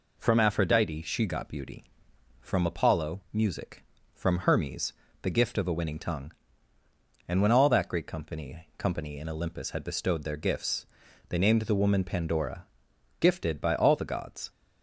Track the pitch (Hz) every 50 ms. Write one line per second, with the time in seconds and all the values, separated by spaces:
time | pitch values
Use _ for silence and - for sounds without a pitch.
0 | _ _ _ _ - - 113 117 110 107 - - 98 85 117 117 110 80 78 76
1 | 78 - - - 117 87 78 64 55 - - 73 67 - - - - _ _ _
2 | - - - _ _ _ - - - - - 92 87 87 - - - 120 107 87
3 | 78 78 85 95 _ _ - 107 110 101 80 - - _ - - _ _ _ _
4 | _ _ _ _ - 92 87 87 - - 160 - 78 69 69 - - - - _
5 | _ _ _ _ - 95 82 113 120 - - 110 90 90 82 82 85 78 76 78
6 | - - 80 69 67 85 - _ _ _ _ _ _ _ _ _ _ _ _ _
7 | _ _ _ _ _ - 87 92 101 107 117 127 139 147 135 101 85 - - 85
8 | 80 - - 80 76 - 82 76 73 65 80 80 - _ _ - - 98 85 -
9 | 76 76 73 71 78 80 80 78 85 82 - 71 69 - - 80 76 87 - -
10 | - - 87 78 71 78 76 76 - 98 76 - - - - - - _ _ _
11 | - - - _ _ _ 92 87 92 107 113 113 107 110 107 98 101 101 101 98
12 | 92 - - 90 82 80 82 78 76 - - 92 - _ _ _ _ _ _ _
13 | _ _ _ _ - 180 180 - - 85 78 - - 82 82 - 107 135 151 -
14 | - - 64 53 50 - _ - - - _ _ _ _ _ _